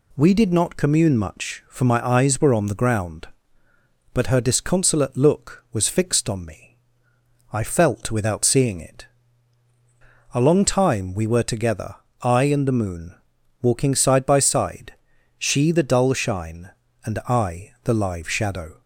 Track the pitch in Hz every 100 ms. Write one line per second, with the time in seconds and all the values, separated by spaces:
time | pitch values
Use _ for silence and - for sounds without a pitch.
0 | _ - 165 202 214 175 175 - 143 156
1 | 165 123 92 - - - _ - 127 117
2 | 123 123 139 135 151 113 101 101 123 113
3 | 87 82 - - _ _ _ _ _ _
4 | _ - 120 127 120 - - 185 180 160
5 | 131 - 143 - - - _ 110 - -
6 | 180 - - 95 82 - _ _ _ _
7 | _ _ _ _ _ 107 110 - 160 107
8 | - 110 107 98 - 139 127 90 76 -
9 | - _ _ _ _ _ _ _ _ _
10 | - _ _ 123 131 180 202 - 190 110
11 | 92 92 110 117 110 113 117 98 92 -
12 | _ _ 123 123 143 143 135 127 104 87
13 | 85 - _ _ _ _ 123 117 143 131
14 | - 135 131 143 - 139 92 - - _
15 | _ _ _ _ - 139 151 170 135 127
16 | 131 127 - 98 82 82 87 _ _ _
17 | - 107 - 123 98 85 98 _ - 113
18 | 98 85 82 - 107 92 80 -